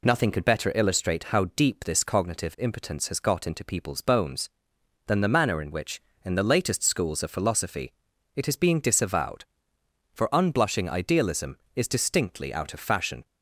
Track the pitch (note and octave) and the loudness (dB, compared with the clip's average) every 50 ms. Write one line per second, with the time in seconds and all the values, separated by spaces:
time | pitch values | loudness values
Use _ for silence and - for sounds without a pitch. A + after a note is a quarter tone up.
0 | - A#2+ A#2+ - B2+ G#2 - G2 E2+ A#2+ A2+ - - G2+ - A2+ G#2+ G2 F2+ - | 4 2 2 4 2 0 0 2 2 2 2 2 0 -2 2 2 2 2 2 0
1 | - - E2 E2 - - - G#2 F#2+ F2 _ - D3 C3+ - _ - E2+ E2 - | 0 0 -2 -2 -2 0 2 2 2 0 _ 2 2 2 2 _ -6 -2 -2 -2
2 | - - - G#2 F2 F2 E2 - - D#2+ - - A#2+ A#2+ G#2+ - - - D#2+ D2 | -2 2 0 0 0 0 -6 -6 -6 -6 -4 -4 -4 -4 -4 -6 -8 -8 -6 -6
3 | - - - - - A2 F#2+ D#2+ - F2 D#2+ - - - F#2+ E2+ _ D2 C#2+ - | -4 -6 -6 -2 0 0 0 0 -2 -6 -6 -6 -6 -6 -6 -6 _ -6 -10 -2
4 | - - B2+ A#2 F2+ C#2 C2 - - - _ _ _ _ _ _ _ _ _ _ | 2 4 4 4 2 0 -4 -8 -10 -10 _ _ _ _ _ _ _ _ _ _
5 | _ - G#2+ G2+ G#2 G2+ B2+ E3 D#3+ A#2+ E2+ D#2 D2+ D2 D#2+ D#2 - - - - | _ 0 0 2 2 4 4 4 2 2 0 -2 -4 -6 -6 -8 -6 -6 -12 -14
6 | _ _ _ _ _ F#2+ F2+ F#2 G2 A2 C#3+ F3+ - - G2 - - - - - | _ _ _ _ _ -2 0 0 2 2 2 2 2 0 -4 0 0 -2 0 0
7 | F2+ D#2+ D#2 - - - - F#2 F#2+ A2+ A2 - - - - - C2 - _ _ | -2 -2 -2 -4 -6 -4 -4 -2 0 0 0 0 -2 -4 -6 -8 -8 -8 _ _
8 | _ _ _ _ _ _ _ C#3+ C3+ - C#3 - F3+ F3 E3 D#3 - B2 - - | _ _ _ _ _ _ _ -4 -2 -2 0 2 2 4 4 4 2 2 2 2
9 | A#2 F#2 F#2+ E2+ C2+ - - - - _ _ _ _ _ _ _ _ _ _ _ | 2 2 0 0 0 -2 -8 -16 -20 _ _ _ _ _ _ _ _ _ _ _
10 | _ _ _ - A2+ - C3+ E3 F#3 F3+ C#3+ C3 A2 G2 - A2 F#2 F2 - F2+ | _ _ _ -2 0 2 4 2 2 4 4 2 2 2 2 -2 -2 -2 -2 -4
11 | F2+ - E3+ E3 B2 F2+ D#2 - - C#2 - _ _ _ _ - A#2+ - - B2+ | 0 2 2 2 4 2 0 -4 -6 -8 -10 _ _ _ _ -4 -2 -2 -2 -2
12 | - - - F#3 B2 F2+ _ - - C#2 - D#2+ D2+ - - - - - A2 F#2 | -2 2 2 2 2 0 _ -8 -8 -6 -4 -6 -6 -6 -10 -10 -2 0 0 0
13 | - - - B1 - _ _ _ | 0 -4 -6 -10 -14 _ _ _